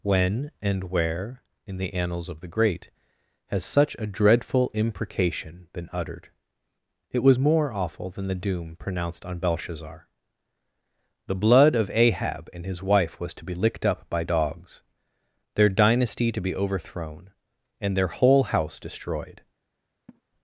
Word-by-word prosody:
When 100 +7 +1
and 100 -2 -1
where, 90 +7 -2 0.2
in 95 -2 -8
the 95 +1 -4
annals 85 -1 -3
of 85 -3 -10
the 90 - -10
great, 105 +1 0 0.6
has 95 -2 -2
such 145 +9 +2
a 110 - -4
dreadful 115 +5 +3
imprecation 95 -5 -3
been 85 -3 -9
uttered? - - -7 0.8
It 125 - 0
was 130 0 +6
more 150 0 +2
awful 90 -1 -5
than 95 +1 -7
the 95 - -1
doom 90 -3 -5
pronounced 85 -3 -5
on 90 -1 -6
Belshazzar. 85 -2 -5 1.2
The 95 - -2
blood 125 +9 +7
of 110 -4 +1
Ahab 115 0 +1
and 85 0 -11
his 95 -1 -6
wife 95 -3 +2
was 85 -1 -6
to - - -15
be 90 - -6
licked 110 +6 -1
up - - 0
by 85 -1 -1
dogs, 80 +1 -3 0.7
their 105 0 +6
dynasty 115 +3 +3
to - - -4
be 95 0 -3
overthrown, 90 -3 -5 0.5
and 100 -1 -2
their 95 -1 +2
whole 130 - +5
house 80 0 -2
destroyed. - - -8
95 Hz, 145 wpm, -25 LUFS, 85-110 Hz, 1.2 s, blood